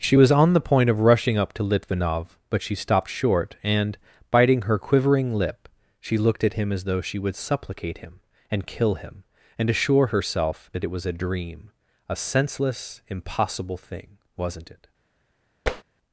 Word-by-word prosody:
She 135 - +4
was 135 +1 +9
on 155 +5 +7
the 170 - +5
point 130 -3 +4
of 110 -2 +2
rushing 120 0 +5
up 100 -2 0
to 105 - -4
Litvinov, 90 -4 -2
but - - -1
she - - -4
stopped - - 0
short, - - 0
and, 105 0 0 0.3
biting 125 +1 +6
her 110 +1 +1
quivering 135 +1 +2
lip, 95 -5 -3 0.3
she 110 - -3
looked 110 +1 +1
at 110 0 +2
him 105 -2 -2
as 95 -2 -4
though 95 -1 -2
she 100 - -6
would 100 -1 -4
supplicate 95 - -5
him, - - -18 0.3
and 100 -3 -3
kill 110 -4 0
him, 85 - -14 0.3
and 115 0 0
assure 135 +4 +4
herself 95 -7 -2
that - - -4
it - - -6
was 90 0 -7
a 90 - -2
dream, 90 -1 -6 0.4
a - - -4
senseless, 135 -1 -2
impossible 95 -1 -4
thing, 95 +2 -14 0.2
wasn't 85 -2 -7
it? - - -25
105 Hz, 170 wpm, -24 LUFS, 95-125 Hz, 0.4 s, was